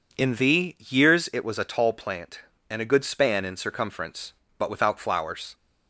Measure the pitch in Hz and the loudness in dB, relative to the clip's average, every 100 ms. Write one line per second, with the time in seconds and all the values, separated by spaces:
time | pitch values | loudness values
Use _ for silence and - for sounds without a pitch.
0 | _ - 131 113 131 165 180 - - 131 | _ -2 -2 2 2 2 -2 -10 -2 4
1 | 151 170 - 123 113 107 98 - 117 110 | 6 6 2 -4 -4 -4 -4 2 0 0
2 | - 90 82 - - _ _ 110 113 139 | -8 -8 -10 -18 -20 _ _ -8 2 2
3 | 139 - 135 101 95 92 110 - 107 - | 2 0 2 2 -2 -6 -8 -4 -6 -6
4 | 82 - - _ _ _ 101 104 107 104 | -10 -10 -14 _ _ _ -4 2 0 0
5 | 110 87 80 87 - - _ _ | -2 -2 -2 -8 -12 -18 _ _